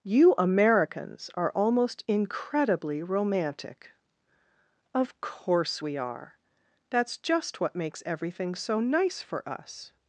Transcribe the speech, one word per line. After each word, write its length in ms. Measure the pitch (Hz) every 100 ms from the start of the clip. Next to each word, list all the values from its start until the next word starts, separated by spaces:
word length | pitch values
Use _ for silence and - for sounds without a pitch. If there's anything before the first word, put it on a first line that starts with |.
"You 300 | 196 226 349 -
Americans 880 | 185 185 214 220 160 - - - -
are 160 | - 175
almost 520 | - 214 247 240 - -
incredibly 960 | 208 202 - - 294 269 170 151 147
romantic." 880 | 175 196 208 190 156 143 - - - _ _ _ _ _ _ _ _ _ _
"Of 260 | 254 254 -
course 640 | - - - 175 156 -
we 160 | 151 143
are. 400 | 123 120 147 _ _ _ _ _ _
That's 280 | 240 240 -
just 420 | - 330 - -
what 160 | 170 180
makes 260 | 160 - -
everything 500 | 160 170 - 180 180
so 240 | - 220
nice 420 | 240 311 381 -
for 260 | - 160 -
us." 440 | - - - - _